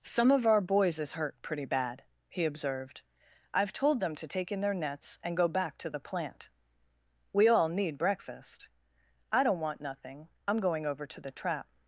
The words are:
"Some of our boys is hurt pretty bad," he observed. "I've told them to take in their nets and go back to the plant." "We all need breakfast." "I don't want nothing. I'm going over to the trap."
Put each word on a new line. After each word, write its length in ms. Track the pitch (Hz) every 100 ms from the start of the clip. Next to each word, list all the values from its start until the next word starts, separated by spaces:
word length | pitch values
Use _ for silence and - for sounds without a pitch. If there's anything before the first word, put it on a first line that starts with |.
"Some 280 | - - 240
of 160 | 277 233
our 140 | 214
boys 380 | 180 196 190 156
is 120 | 151
hurt 280 | 160 151 _
pretty 220 | - 147
bad," 380 | 135 135 127 127 _ _ _
he 180 | -
observed. 580 | 160 147 139 135 131 - _ _ _ _ _
"I've 180 | - 202
told 280 | - 285 269
them 160 | 180
to 120 | 151 156
take 240 | 190 180
in 80 | 196
their 140 | 202
nets 460 | 190 151 143 - -
and 140 | 175 170
go 100 | 170
back 300 | 185 170 -
to 140 | 160
the 80 | 190
plant." 500 | - 180 151 - - _ _ _ _ _ _ _ _
"We 140 | 202 226
all 220 | 226 160
need 300 | 180 185 143
breakfast." 680 | 180 190 - 123 - - - _ _ _ _ _ _
"I 120 | 226
don't 160 | 269 175
want 200 | 156 151
nothing. 500 | 143 135 131 139 160 _ -
I'm 120 | 220
going 280 | 190 160 151
over 180 | 139
to 160 | 147 -
the 100 | 139
trap." 360 | - 185 147 - _